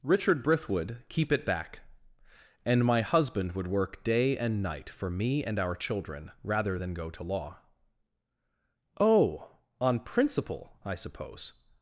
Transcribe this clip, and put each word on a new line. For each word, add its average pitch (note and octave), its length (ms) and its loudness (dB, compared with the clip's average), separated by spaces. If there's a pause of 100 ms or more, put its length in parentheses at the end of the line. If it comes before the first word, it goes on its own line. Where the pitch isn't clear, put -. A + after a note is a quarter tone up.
Richard E3 400 2
Brithwood A#2 680 0
keep D#3 220 0
it C#3+ 140 0
back; E2+ 360 -4 (840)
and A#2+ 200 4
my A#2+ 160 4
husband G#2+ 520 0
would F2+ 140 -4
work F#2+ 360 -2
day A#2+ 340 2
and A2 240 0
night D#2+ 280 -4
for - 200 -6
me A2+ 340 0
and G#2+ 160 -2
our F2+ 160 -2
children E2 560 -6 (120)
rather G#2 360 -2
than F2+ 180 -4
go E2 160 -6
to F2 120 -12
law." E2+ 360 -6 (1400)
"Oh! G3 520 4 (280)
on B2 200 2
principle, - 840 0
I F#2+ 120 -4
suppose? - 580 -10 (280)